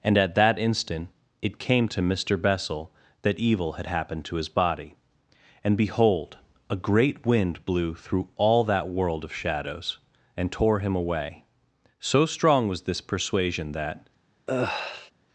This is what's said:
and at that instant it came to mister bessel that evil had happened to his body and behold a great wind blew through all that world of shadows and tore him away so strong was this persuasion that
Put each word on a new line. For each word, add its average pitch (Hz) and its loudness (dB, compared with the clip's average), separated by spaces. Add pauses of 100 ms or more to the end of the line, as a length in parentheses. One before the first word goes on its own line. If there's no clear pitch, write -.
and 101 4
at 95 2
that 110 6
instant 104 -2 (320)
it 104 -4
came 123 2
to - -2
mister 92 0
bessel 87 -4 (280)
that 98 0
evil 98 2
had 73 -8
happened 82 -4
to 85 -6
his 78 -4
body 87 -2 (680)
and 104 2
behold 101 2 (340)
a 104 -2
great 123 2
wind 104 2
blew 87 0
through 92 -4
all 113 4
that 98 0
world 90 -2
of 80 -12
shadows 76 -6 (380)
and 92 -2
tore 110 2
him 98 -2
away 85 -4 (560)
so 147 2
strong 143 2
was 90 -4
this - -4
persuasion 90 -2
that 76 -6 (1300)